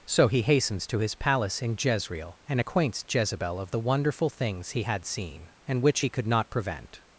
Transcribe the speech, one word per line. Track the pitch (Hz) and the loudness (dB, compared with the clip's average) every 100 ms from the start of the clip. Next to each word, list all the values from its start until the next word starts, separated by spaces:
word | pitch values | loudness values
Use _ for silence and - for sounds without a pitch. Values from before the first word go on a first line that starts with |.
So | - - 123 | 2 4 6
he | 127 | 4
hastens | 107 143 - 95 - | 4 4 2 -4 -2
to | 107 | 0
his | 107 | -2
palace | - 147 135 101 - | 0 0 2 0 -2
in | 120 110 | -2 0
Jezreel | 135 110 - 85 80 - - | 0 0 -2 -8 -8 -14 -2
and | 131 | -2
acquaints | - 185 147 - - | 2 2 0 -2 -2
Jezebel | 127 107 - 87 90 | 0 0 -2 -4 -4
of | 95 | -4
the | 117 | -2
wonderful | 113 135 147 - 156 | 2 2 2 0 -2
things | - 117 92 90 | 0 -4 -4 -4
he | 123 | -4
had | 107 101 | -2 -4
seen, | - - 87 76 80 - - | -4 -6 -8 -10 -18 -14 -4
and | 127 | 2
which | 139 - | 2 4
he | 131 | 0
could | - 110 | 0 2
not | 117 - | 0 0
prevent. | 123 98 73 - - - | -4 -4 -8 -12 -20 -20